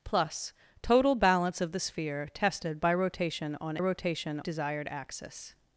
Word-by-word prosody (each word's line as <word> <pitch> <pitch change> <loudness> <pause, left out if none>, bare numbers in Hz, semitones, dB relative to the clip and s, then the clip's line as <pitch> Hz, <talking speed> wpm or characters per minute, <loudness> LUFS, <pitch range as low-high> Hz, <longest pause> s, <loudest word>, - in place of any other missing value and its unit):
Plus - - -1 0.3
Total 260 +4 +6
balance 185 -6 +4
of 175 -3 -2
the 190 - -2
sphere 145 -4 -4
tested 170 -6 -1
by 170 +2 +4
rotation 170 -4 -1
on 155 0 -5
rotation 175 -4 -2
desired 150 -2 -4
axis. 135 -1 -10
170 Hz, 135 wpm, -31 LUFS, 150-185 Hz, 0.3 s, Total